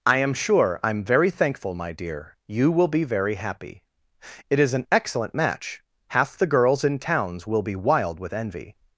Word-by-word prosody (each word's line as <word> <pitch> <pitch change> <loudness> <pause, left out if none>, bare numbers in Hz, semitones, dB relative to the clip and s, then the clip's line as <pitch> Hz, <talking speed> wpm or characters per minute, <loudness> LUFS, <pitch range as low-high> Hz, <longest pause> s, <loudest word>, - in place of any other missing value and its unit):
I 125 - +6
am 135 +1 +1
sure 205 +11 +2
I'm 110 -2 -1
very 130 - +4
thankful, 135 - -2
my 85 -1 -8
dear, 80 -3 -10
you 125 +9 +2
will 175 +1 +4
be 155 0 0
very 105 -8 -1
happy. 95 - -9 0.7
It 140 - +2
is 140 -3 +4
an 130 -2 -2
excellent 220 +1 +1
match. - - -2 0.2
Half - - +1
the 190 - +2
girls 135 -1 +3
in 140 -1 +1
towns 105 - -2
will 110 -1 0
be 105 -3 -5
wild 85 -2 0
with 90 - -9
envy. 105 -4 -8
125 Hz, 185 wpm, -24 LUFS, 95-145 Hz, 0.7 s, I